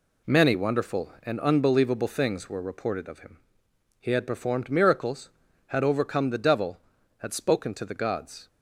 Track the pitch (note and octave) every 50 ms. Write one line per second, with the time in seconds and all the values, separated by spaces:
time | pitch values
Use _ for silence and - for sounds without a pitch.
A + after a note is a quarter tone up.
0 | _ _ _ _ _ - B2+ D#3+ E3 C#3 G#2+ F2+ F#2+ G#2+ A#2 A#2+ - - - F#2+
1 | E2 - - - - A#2 A2+ A2+ - C#3+ D3+ D3 C3+ C#3 B2+ C3 C3+ A#2+ B2+ A2
2 | A#2 A2 - - C#3 A#2 G2+ F2+ - - G#2+ F#2 F2+ F#2+ F2+ - - A#2+ G2+ F#2+
3 | E2+ E2+ E2 - - - - _ _ _ _ _ _ _ _ _ _ _ _ _
4 | _ A#2+ B2 B2 B2 B2 A#2+ - - B2 B2 B2+ A#2+ - C3+ D#3+ G3 F#3+ D3+ -
5 | - A#2+ C#3 - - _ _ _ _ _ _ _ _ _ - C3+ C3 C#3 C#3+ C#3
6 | C#3+ - - C#3+ C#3 C3 A#2+ A#2 G#2+ D#3 D3+ A2 G2 F2 F#2 _ _ _ _ _
7 | _ _ _ _ - F#2+ - - _ - D#3+ - - A#2 G2+ - A2+ F#2 G2+ -
8 | A2 A2+ G2 D#2 D#2 - - - - _ _ _